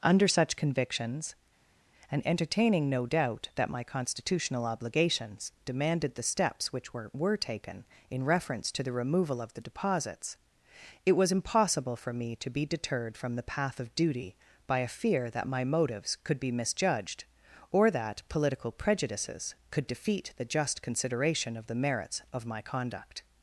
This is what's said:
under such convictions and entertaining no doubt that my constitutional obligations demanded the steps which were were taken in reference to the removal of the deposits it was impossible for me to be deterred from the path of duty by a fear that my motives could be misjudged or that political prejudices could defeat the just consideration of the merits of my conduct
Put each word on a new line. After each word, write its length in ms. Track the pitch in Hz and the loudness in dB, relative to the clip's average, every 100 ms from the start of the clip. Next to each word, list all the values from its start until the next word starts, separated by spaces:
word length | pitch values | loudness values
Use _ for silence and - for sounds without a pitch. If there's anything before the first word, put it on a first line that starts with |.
under 240 | 151 190 196 | 8 6 6
such 280 | - 160 | 6 4
convictions 800 | - 151 135 127 - 117 139 - - _ _ _ _ _ _ - | 2 2 2 0 -2 -4 -6 -8 -12 _ _ _ _ _ _ -4
and 140 | 147 | -2
entertaining 640 | - 170 165 - 226 185 143 | 0 0 0 4 4 4 2
no 160 | 131 | 0
doubt 440 | 123 160 131 113 - | 2 2 2 -2 -6
that 140 | - 131 | -2 -2
my 140 | 123 | -2
constitutional 840 | 120 135 123 - - 180 - 127 | -6 -4 -4 -6 -2 -2 0 -2
obligations 840 | 117 113 117 151 170 - 113 98 - _ | -2 -4 0 2 2 2 -6 -10 -12 _
demanded 500 | - 131 151 170 151 | -6 0 0 2 0
the 80 | - | -2
steps 500 | - - 165 - - | -4 0 0 0 -6
which 220 | 127 - | -6 -6
were 180 | 120 107 | -10 -8
were 220 | 135 180 | -2 0
taken 500 | 208 - 110 - 95 - - _ | 0 -2 -6 -8 -14 -16 -20 _
in 140 | 127 | -2
reference 480 | 131 175 - 120 - | 2 2 2 -4 -4
to 120 | - | -4
the 100 | 131 | -2
removal 480 | 123 123 175 165 123 | 0 2 2 2 -2
of 120 | 113 | -4
the 80 | - | -10
deposits 760 | - - 202 185 113 - - - _ _ _ - - - | -12 -4 0 0 -2 -8 -12 -14 _ _ _ -20 -20 -2
it 120 | - 175 | 4 6
was 160 | 185 | 6
impossible 640 | 190 - 226 202 - 127 120 | 4 4 4 4 2 -2 -4
for 160 | - | -4
me 240 | 120 117 113 | -4 -4 -4
to 120 | 131 | -4
be 160 | 127 | -2
deterred 520 | 151 160 - 127 117 113 | -2 -2 -2 -2 -2 -6
from 180 | 123 | -4
the 80 | 120 | -4
path 380 | - - 135 - | -4 -2 -2 -4
of 140 | 117 - | -6 2
duty 400 | 165 123 92 - _ _ | 2 2 -6 -14 _ _
by 140 | - 131 | -2 0
a 80 | 123 | 0
fear 420 | - 233 151 120 | 0 2 2 0
that 180 | 113 131 | -4 -2
my 180 | 131 | 0
motives 520 | 127 156 151 104 - - | 2 2 2 0 -6 -6
could 160 | - 143 | -2 -2
be 140 | 131 | 0
misjudged 720 | 120 113 - 190 123 92 - - _ _ - - | -2 -2 0 0 0 -4 -12 -14 _ _ -20 0
or 180 | 190 220 | 4 4
that 320 | 147 110 104 _ | 4 -4 -8 _
political 420 | 160 147 131 117 | 0 0 0 -6
prejudices 840 | - - 208 131 101 - - - - _ | -2 0 2 0 -4 -6 -8 -10 -12 _
could 160 | - 123 | -4 -4
defeat 460 | 120 - 202 - - | -4 -2 -2 -4 -8
the 80 | |
just 360 | 120 156 143 - | -2 0 0 -4
consideration 760 | - 117 127 120 151 160 - 113 | -4 -4 -2 0 0 0 -4 -6
of 100 | 110 | -4
the 80 | |
merits 480 | 117 143 120 87 - - | 0 0 0 -4 -10 -8
of 160 | 127 113 | -8 -6
my 140 | 110 | -8
conduct 600 | - 131 123 104 - - _ _ | -4 -4 -4 -6 -12 -18 _ _